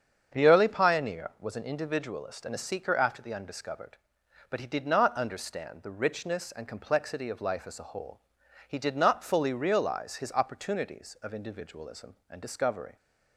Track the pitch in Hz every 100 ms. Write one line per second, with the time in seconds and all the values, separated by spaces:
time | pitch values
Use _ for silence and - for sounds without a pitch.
0 | _ _ _ 135 147 175 214 208 185 165
1 | 127 82 - - 107 113 113 147 156 156
2 | 131 85 - - - - - 185 - 180
3 | 127 - 117 104 95 - - 82 - -
4 | _ _ _ - - 123 127 147 135 170
5 | 233 - 120 95 - 87 78 85 101 98
6 | 143 151 175 175 - - 117 107 - 147
7 | - 143 123 98 98 92 95 - 95 -
8 | - - _ _ _ - - 143 143 135
9 | 180 - - 175 139 123 160 208 101 50
10 | - - 127 127 - 151 - 202 127 -
11 | - - 104 107 104 98 82 78 76 -
12 | - - _ 87 - - 131 101 65 -
13 | _ _ _